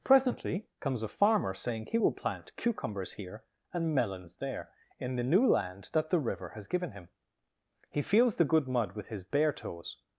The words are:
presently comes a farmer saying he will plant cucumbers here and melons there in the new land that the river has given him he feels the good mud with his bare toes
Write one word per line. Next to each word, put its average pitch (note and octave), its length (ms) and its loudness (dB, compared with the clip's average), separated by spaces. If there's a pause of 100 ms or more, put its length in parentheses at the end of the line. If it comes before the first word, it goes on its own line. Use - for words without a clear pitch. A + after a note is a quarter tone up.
presently B3 640 2 (120)
comes B2+ 240 0
a A2 40 -2
farmer F3+ 460 2
saying A2+ 340 -4
he A3+ 100 -2
will G#3 160 4
plant F#2+ 440 -6
cucumbers G#2 580 -4
here G2 300 -8 (280)
and E3 220 0
melons G2 440 -2
there A#2 320 -6 (280)
in B2+ 180 -4
the A#2+ 80 0
new F3 220 4
land G2 480 -2
that D#3 160 0
the E3+ 100 2
river G2 300 -4
has G#2 180 -10
given F3 240 -2
him F#2 180 -12 (800)
he D3 120 -2
feels A#3 340 4
the E3 80 4
good D3 240 4
mud A#2 260 0
with G#2+ 140 -6
his G2 160 -4
bare D3 280 2
toes - 500 -8 (160)